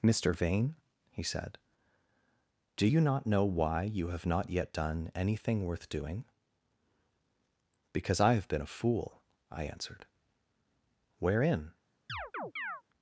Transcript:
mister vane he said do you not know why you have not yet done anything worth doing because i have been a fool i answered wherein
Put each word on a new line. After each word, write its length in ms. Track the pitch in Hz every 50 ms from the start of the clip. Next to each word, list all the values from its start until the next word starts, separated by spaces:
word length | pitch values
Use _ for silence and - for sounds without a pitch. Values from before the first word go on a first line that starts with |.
mister 320 | - 110 110 - - 87 85
vane 420 | - 90 85 92 104 120 143 160 _ _ _ _ _ _ _
he 100 | _ -
said 380 | 85 - - 80 - - - - _ _ _ _ _ _ _ _ _ _ _ _ _ _ _ _ _ _ _ _ _ _ _
do 120 | - 101
you 160 | 110 143 165
not 260 | 160 147 135 139 -
know 160 | 110 104 98
why 400 | 101 101 90 82 80 78 80 82
you 260 | 95 107 107 98 85 85
have 160 | 87 82 -
not 240 | 90 85 92 - -
yet 220 | 87 87 80 -
done 400 | - 80 78 80 80 82 82 87
anything 520 | _ 90 92 101 110 107 - - 113 107 95
worth 240 | 87 85 - - _
doing 340 | - 76 71 73 85 110 - _ _ _ _ _ _ _ _ _ _ _ _ _ _ _ _ _ _ _ _ _ _ _ _ _ _ _ _ _ _ _ _ _
because 300 | - 90 - - 92 -
i 140 | 101 113 123
have 120 | 107 92
been 140 | _ 80 73
a 160 | 73 - -
fool 460 | - - 117 120 95 - - - _ _ _ _ _ _ _
i 140 | - 80
answered 420 | 76 - - - - - - - - _ _ _ _ _ _ _ _ _ _ _ _ _ _ _ _ _ _ _ _ _ _ _
wherein 540 | 90 87 101 113 131 170 147 85 78 80 _ _ _ _ _ _ _ - - - 659 466 - - 605 427 _ - 906 807 659 605 _ _ _ _